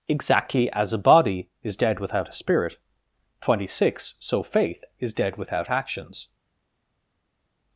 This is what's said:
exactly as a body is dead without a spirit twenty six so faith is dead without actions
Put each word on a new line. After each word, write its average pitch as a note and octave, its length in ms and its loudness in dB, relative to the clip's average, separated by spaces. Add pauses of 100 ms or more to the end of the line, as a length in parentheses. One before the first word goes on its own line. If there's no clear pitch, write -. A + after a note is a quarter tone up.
exactly B2+ 640 2
as G#2 200 0
a A2 40 -2
body A2+ 520 4 (140)
is G#2 120 -4
dead A2 240 0
without G2 280 -4
a - 60 -16
spirit G#2+ 440 -2 (640)
twenty - 500 2
six - 300 -6
so - 220 -2
faith - 420 -2 (160)
is A#2 140 -4
dead G2 240 -2
without F#2 320 -4
actions B2 600 -6 (1500)